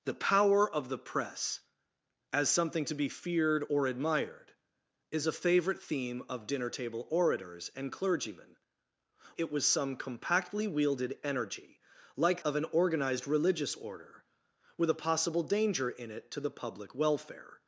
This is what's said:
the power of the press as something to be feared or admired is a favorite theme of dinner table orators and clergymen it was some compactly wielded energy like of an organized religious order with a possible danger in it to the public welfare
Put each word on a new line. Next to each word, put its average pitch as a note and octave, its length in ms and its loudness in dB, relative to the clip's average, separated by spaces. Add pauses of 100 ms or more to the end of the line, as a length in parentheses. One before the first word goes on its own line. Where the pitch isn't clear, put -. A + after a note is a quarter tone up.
the B2 120 -2
power G3+ 540 4
of C#3 200 -2
the B2+ 80 -4
press - 640 -6 (720)
as C#3+ 160 2
something E3 360 2
to D3+ 100 -4
be C#3+ 120 0
feared D#3 600 0
or C#3+ 180 2
admired B2+ 680 -2 (580)
is D#3 160 0
a D#3 60 2
favorite F3 500 2
theme B2 460 -4
of A#2+ 180 -6
dinner B2+ 220 -2
table A#2+ 420 -4
orators A#2 640 0
and C3+ 160 -6
clergymen C#3 640 -4 (840)
it E3 140 -2
was D3 160 0
some C#3 280 0
compactly F3+ 720 -2
wielded C#3+ 560 0
energy C3 560 -4 (380)
like F3 260 2
of C#3+ 120 0
an D3+ 100 2
organized D#3 600 2
religious D3+ 480 2
order F#2 480 -12 (520)
with E3 140 2
a D#3 60 4
possible D#3+ 480 0
danger F3 480 0
in A#2 180 -10
it A2 220 -10
to D3 100 -6
the C#3 100 -2
public G2+ 440 -8
welfare C#3 640 0 (100)